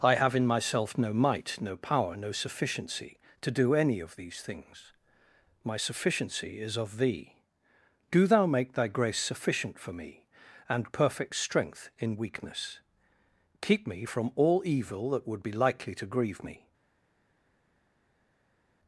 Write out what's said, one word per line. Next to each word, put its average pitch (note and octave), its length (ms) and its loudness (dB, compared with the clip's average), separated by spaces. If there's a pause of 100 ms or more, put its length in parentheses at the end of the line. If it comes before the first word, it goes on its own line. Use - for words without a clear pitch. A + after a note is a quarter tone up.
I B2+ 120 8
have C3 180 2
in B2+ 140 4
myself A#2 500 0
no G#2+ 160 0
might, B2 480 0
no F#2+ 160 -6
power, G2+ 380 0
no G#2 160 -6
sufficiency, - 880 -6 (220)
to C#3 100 -4
do B2+ 240 4
any D3 240 4
of E2 180 -12
these F2+ 260 -12
things. - 520 -14 (720)
My A2 100 -4
sufficiency - 880 -4
is A2 160 -4
of G#2+ 220 -4
Thee. A#2 420 -2 (680)
Do F3+ 160 6
Thou G3+ 220 6
make C3 260 2
Thy A#2+ 140 0
grace A2+ 320 0
sufficient - 580 -2
for - 140 -12
me, E2 360 -12 (420)
and A#2 240 -2
perfect - 420 0
strength - 540 -2 (100)
in A2+ 160 -2
weakness. - 640 -10 (800)
Keep G#3 260 2
me G2 180 -6
from A#2 320 -2
all E3 320 6
evil A2+ 440 -2
that B2+ 160 -2
would G#2+ 140 -6
be G#2+ 120 -6
likely B2 420 0
to - 100 -8
grieve G#2 380 -2
me. - 240 -14 (2250)